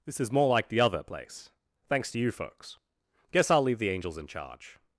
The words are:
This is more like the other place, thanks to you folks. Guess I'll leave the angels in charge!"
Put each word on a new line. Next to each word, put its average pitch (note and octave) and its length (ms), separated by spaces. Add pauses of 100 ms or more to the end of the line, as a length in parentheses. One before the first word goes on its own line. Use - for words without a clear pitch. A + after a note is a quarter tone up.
This - 140
is A#2 120
more C#3 180
like A#2 200
the G#2+ 100
other F#2+ 240
place, - 480 (360)
thanks C#3 240
to A#2+ 60
you A#2+ 140
folks. - 460 (540)
Guess F3 180
I'll D#3 120
leave B2 180
the G#2 100
angels F2+ 260
in D2+ 120
charge!" C2 520 (200)